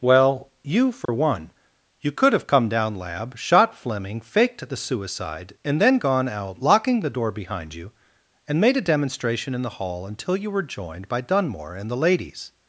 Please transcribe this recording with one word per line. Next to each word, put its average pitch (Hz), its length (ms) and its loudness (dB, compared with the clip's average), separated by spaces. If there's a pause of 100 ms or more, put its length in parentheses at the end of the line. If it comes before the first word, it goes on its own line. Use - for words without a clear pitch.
"Well, 131 480 4 (140)
you, 240 280 2
for - 220 -6
one. 117 380 0 (480)
You 143 120 -2
could 254 220 4
have 185 140 0
come 123 200 4
down 110 280 0
lab, 92 420 -8
shot - 380 4
Fleming, 104 440 -6
faked - 480 0
the 135 100 -8
suicide, 92 760 -6 (100)
and 151 160 0
then 247 200 4
gone 131 320 0
out, 101 320 -8
locking 214 400 4
the 156 80 -2
door 113 220 -2
behind 90 420 -8
you, 85 180 -12 (560)
and 151 140 0
made 254 160 4
a 240 40 -2
demonstration 135 720 -2
in 123 80 -4
the 123 160 -8
hall 92 280 -6
until 139 320 -6
you 208 120 -6
were 196 120 -2
joined 92 480 -10
by 123 100 -2
Dunmore 113 560 -2
and 107 140 -8
the 123 80 -4
ladies. 147 540 -2 (160)